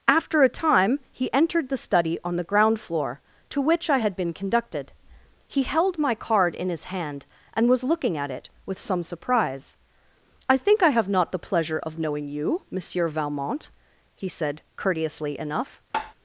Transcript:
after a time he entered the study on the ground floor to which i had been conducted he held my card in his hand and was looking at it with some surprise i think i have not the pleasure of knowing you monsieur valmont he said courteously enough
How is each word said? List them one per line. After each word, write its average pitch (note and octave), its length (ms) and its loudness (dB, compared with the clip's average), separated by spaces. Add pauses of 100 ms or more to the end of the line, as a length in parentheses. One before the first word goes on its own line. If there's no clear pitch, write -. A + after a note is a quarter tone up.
after D4+ 360 4
a B3+ 60 6
time B3+ 500 2 (120)
he - 220 -4
entered D#4 360 2
the C4 80 -2
study E3+ 460 0
on F3 120 -4
the F3 80 -2
ground G#3 360 2
floor C#3+ 420 -4 (280)
to C#4+ 120 -2
which D#4+ 280 0
i C#4 100 2
had G#3 160 0
been F3 180 -2
conducted F3+ 580 -4 (560)
he C#4 160 0
held D#4+ 340 0
my C#4+ 180 0
card F#3+ 400 0
in F#3 140 -4
his E3+ 160 -4
hand D3+ 400 -6 (280)
and A#3 160 2
was B3 140 4
looking A#3+ 340 0
at C#3+ 140 -4
it - 180 -10 (160)
with F#3+ 140 -6
some F3+ 240 0
surprise E3 760 -2 (720)
i C4 80 6
think G#4 240 4
i E4+ 80 6
have A3+ 180 2
not F#3 240 2
the E3 140 -6
pleasure D#3+ 380 0
of D#3+ 160 -6
knowing D3+ 280 -2
you D3+ 440 -2
monsieur F3 380 -2
valmont D3 600 -4 (460)
he - 120 -6
said D3+ 360 -4 (120)
courteously D#3 600 -2
enough D3+ 460 -6 (420)